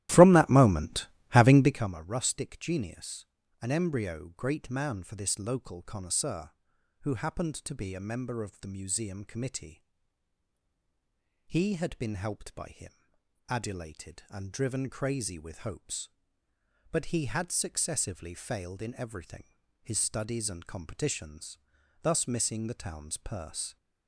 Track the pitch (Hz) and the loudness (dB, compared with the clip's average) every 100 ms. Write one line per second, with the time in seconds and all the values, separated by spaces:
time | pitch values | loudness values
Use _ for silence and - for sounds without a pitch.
0 | - - 185 170 - 131 120 80 78 - | 6 12 12 12 8 8 8 6 -2 -6
1 | - _ _ 120 120 139 131 - 104 82 | -8 _ _ 8 10 10 8 2 -6 -6
2 | 85 120 - - 127 - - 170 92 - | -6 -4 -2 -4 -10 -10 -6 -4 -6 -12
3 | - - - _ _ _ 117 151 175 139 | -14 -14 -18 _ _ _ -4 0 0 0
4 | 98 78 85 - 123 151 - 127 147 101 | -2 -6 -12 -6 -4 -4 -4 -6 -4 -6
5 | 87 101 101 - 101 131 - 87 - 104 | -10 -8 -4 -4 -4 -6 -8 -14 -10 -10
6 | 90 - 147 90 76 _ _ _ _ _ | -4 -2 -2 -6 -10 _ _ _ _ _
7 | 147 120 156 - 165 143 - 139 98 92 | -6 -4 -4 -4 -4 -6 -10 -8 -8 -6
8 | 101 120 127 117 104 - 101 98 95 - | -6 -6 -6 -6 -8 -10 -12 -10 -4 -4
9 | 107 95 104 113 127 - 80 85 _ _ | -4 -10 -10 -8 -8 -8 -14 -20 _ _
10 | _ _ _ _ _ _ _ _ _ _ | _ _ _ _ _ _ _ _ _ _
11 | _ _ _ _ - 156 202 180 165 - | _ _ _ _ -4 0 0 0 -4 -4
12 | 113 101 107 101 - - - - 87 _ | -6 -4 -6 -6 -12 -14 -16 -16 -20 _
13 | _ _ _ _ - 123 104 92 80 76 | _ _ _ _ -6 -6 -4 -8 -10 -14
14 | - 85 - 107 95 92 135 131 131 - | -18 -18 -14 -12 -10 -4 -2 -2 -6 -4
15 | 139 139 98 85 80 - 92 78 - - | -4 -2 -6 -8 -12 -10 -10 -10 -10 -10
16 | - _ _ _ _ _ _ _ - 160 | -12 _ _ _ _ _ _ _ -4 -4
17 | - 170 135 147 180 - 185 - - 147 | -2 -2 -2 -4 -2 -4 -2 -4 -2 -2
18 | - 87 85 87 - 113 90 95 110 127 | -4 -6 -12 -14 -8 -6 -6 -8 -10 -8
19 | 120 104 - - - _ _ _ - 110 | -10 -10 -12 -16 -18 _ _ _ -4 -2
20 | - 110 107 117 107 87 - 95 80 - | -2 -4 -4 -4 -4 -8 -10 -12 -10 -4
21 | 147 - 78 76 - - _ _ _ _ | -4 -4 -10 -16 -18 -18 _ _ _ _
22 | 151 165 - 120 - 110 113 123 92 78 | 0 0 0 -2 -2 -2 -6 -6 -10 -10
23 | 76 - - 104 78 - - - _ _ | -10 -10 -8 -8 -8 -10 -10 -14 _ _